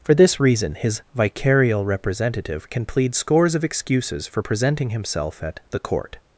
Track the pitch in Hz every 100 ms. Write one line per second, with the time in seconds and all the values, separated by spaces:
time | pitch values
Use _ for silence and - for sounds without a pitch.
0 | - 151 185 - 135 117 82 - - 107
1 | _ 123 107 - 139 135 127 104 101 98
2 | - 92 117 117 - 78 - 120 113 -
3 | 127 120 - 156 170 160 156 - - 127
4 | - 76 - - - 107 127 147 127 113
5 | 101 82 76 - 78 - _ - - 85
6 | - - _